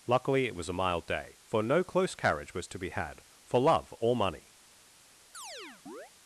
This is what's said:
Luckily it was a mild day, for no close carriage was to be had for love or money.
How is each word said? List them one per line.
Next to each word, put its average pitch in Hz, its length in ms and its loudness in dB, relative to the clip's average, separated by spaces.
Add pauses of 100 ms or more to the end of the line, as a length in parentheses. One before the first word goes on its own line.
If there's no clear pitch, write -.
Luckily 131 380 4
it 101 100 -6
was 87 140 -6
a 92 40 -4
mild 90 340 0
day, 73 380 -4
for 110 160 0
no 139 220 2
close 180 320 0
carriage 78 380 0
was 90 160 -6
to - 100 -12
be 90 100 -6
had 78 320 -6 (240)
for - 140 2
love 131 400 2
or 117 160 2
money. 92 400 -2 (1700)